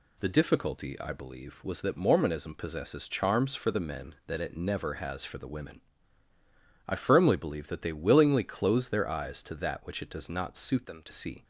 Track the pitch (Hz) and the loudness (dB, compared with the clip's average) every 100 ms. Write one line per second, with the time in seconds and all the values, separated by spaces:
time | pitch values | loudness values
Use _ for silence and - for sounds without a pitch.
0 | _ _ 98 117 165 101 78 69 69 67 | _ _ 2 2 4 2 0 -4 -8 -6
1 | 71 - 65 64 69 - - 90 98 80 | -8 -8 -10 -12 -14 -10 -6 -2 -4 0
2 | 92 175 123 80 80 78 85 78 71 82 | 4 4 4 0 -6 -8 -6 -4 -6 -6
3 | - - 95 113 135 - 113 101 80 67 | -6 0 2 2 2 0 -2 0 -4 -6
4 | 67 - - 80 82 - 90 98 78 73 | -10 -16 -8 -4 -4 -4 -2 -2 -2 -4
5 | 73 69 - 78 69 76 69 - _ _ | -6 -6 -8 -8 -8 -8 -10 -14 _ _
6 | _ _ _ _ _ _ _ _ - 92 | _ _ _ _ _ _ _ _ -6 -4
7 | - 147 175 87 78 73 71 87 85 78 | 6 8 8 4 0 -8 -6 -4 -4 0
8 | 85 143 147 135 - - 98 120 120 107 | 8 8 8 4 0 0 2 4 2 -2
9 | - 78 69 - - 76 82 71 - - | -2 -2 -4 -8 -10 -4 -4 -4 -8 -10
10 | - 82 - 87 90 - - 127 - 80 | -8 -8 -6 -4 -4 -4 0 0 -2 -14
11 | - - 82 65 | -6 -2 -2 -6